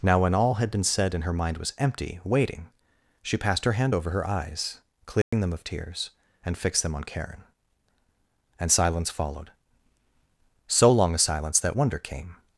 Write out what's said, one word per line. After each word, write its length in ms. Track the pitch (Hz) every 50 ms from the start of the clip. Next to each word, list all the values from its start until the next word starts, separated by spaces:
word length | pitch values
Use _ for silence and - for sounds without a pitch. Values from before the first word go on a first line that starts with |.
| -
Now, 160 | 95 92 92
when 140 | 92 90 90
all 220 | 98 113 123 120
had 160 | 104 120 107
been 120 | - 101 92
said 300 | - - - 98 95 90
and 120 | 85 78
her 80 | 90 85
mind 240 | 85 85 82 80
was 160 | 80 80 - -
empty, 420 | - 139 139 - - 76 - - 90 -
waiting, 440 | 92 117 139 131 - - - 85 - _ _ _ _ _ _ _ _ _ _
she 160 | _ - -
passed 280 | - - 104 95 - -
her 80 | 123 110
hand 220 | 110 131 135
over 180 | 113 87 82 85
her 160 | 90 98 82
eyes, 520 | 95 101 90 76 78 76 - - - - - _ _ _ _ _
clearing 340 | - - 107 107 _ - 110
them 120 | 98 87
of 120 | 85 80 _
tears, 460 | - - 82 80 82 87 - - - _ _ _ _ _ _ -
and 140 | 87 85
fixed 260 | - - 92 - - -
them 100 | 87 76
on 100 | 73 71
Karen. 400 | - - 82 - - - - - _ _ _ _ _ _ _ _ _ _ _ _ _ _ _ _ _ _ _ _ _ _ -
And 100 | 87 85
silence 400 | - - 87 87 82 85 82 -
followed. 420 | - - 82 73 71 73 76 - - _ _ _ _ _ _ _ _ _ _ _ _ _ _ _ _ _ _ _ _ _ _
So 240 | - - - 120 120
long 220 | 127 113 95 85 82
a 60 | 80
silence 400 | - - 78 76 78 78 78 -
that 160 | - 87 85
wonder 260 | 117 147 123 80 73
came. 380 | - - - 69 80 90 87 - _ _ _